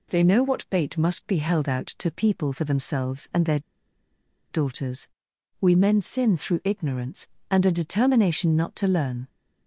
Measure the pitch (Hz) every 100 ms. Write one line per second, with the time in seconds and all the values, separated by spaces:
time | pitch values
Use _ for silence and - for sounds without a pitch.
0 | _ 175 175 208 262 254 - 185 143 160
1 | 165 - - 175 151 170 143 127 - -
2 | 165 - 220 - 143 135 147 139 - 139
3 | 127 135 - 175 165 151 - _ _ _
4 | _ _ _ _ _ 160 139 - 131 127
5 | - _ _ _ _ _ 180 175 196 208
6 | - - 247 175 - 170 196 208 147 127
7 | 123 - - - - 190 185 170 165 202
8 | 262 254 196 160 165 156 170 - 190 180
9 | 135 123 127 _ _ _